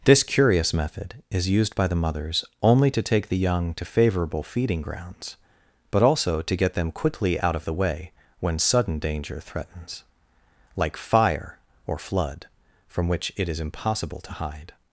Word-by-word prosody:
This 140 0 +9
curious 120 -13 +4
method 80 -2 -5
is 90 -1 -1
used 105 +2 +2
by 95 - +2
the 90 -1 -1
mothers 80 -1 -1 0.2
only 125 +6 +7
to 115 -4 -1
take 105 -3 +1
the 95 - 0
young 90 -2 0
to 90 - -7
favorable 90 -8 +2
feeding 100 -2 -2
grounds, 90 +4 -10 0.5
but 100 - +3
also 120 - +4
to 95 - -2
get 90 0 +1
them 85 -2 -2
quickly 95 - -1
out 85 -1 +1
of 80 0 -7
the 80 - -3
way 90 -1 -2 0.3
when 85 -2 -2
sudden 100 -1 +3
danger 75 -1 -5
threatens, 85 -1 -11 0.7
like - - -2
fire - - +2 0.3
or - - -4
flood, - - -4 0.4
from 90 -1 -3
which 85 -1 -2
it 95 -4 -2
is 80 -1 -4
impossible 85 +2 -4
to - - -16
hide. 75 +2 -9
90 Hz, 170 wpm, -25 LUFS, 80-105 Hz, 0.7 s, This